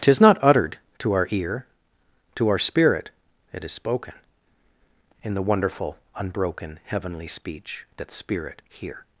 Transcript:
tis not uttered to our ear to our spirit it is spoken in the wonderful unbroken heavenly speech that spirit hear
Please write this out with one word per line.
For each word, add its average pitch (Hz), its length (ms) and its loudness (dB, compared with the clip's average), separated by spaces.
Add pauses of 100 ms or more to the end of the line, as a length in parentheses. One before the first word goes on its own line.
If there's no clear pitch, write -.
tis 139 180 6
not 220 220 8
uttered 127 380 4 (180)
to 107 160 -2
our 92 160 2
ear 95 380 -4 (680)
to 117 140 0
our 101 100 2
spirit 131 540 0 (420)
it - 100 -12
is - 80 -10
spoken - 420 -6 (1080)
in 104 120 -4
the 98 80 -2
wonderful 95 540 -2 (180)
unbroken 87 680 -6
heavenly 85 420 -6
speech - 580 -10 (120)
that - 140 -12
spirit 80 560 -8
hear - 380 -14 (140)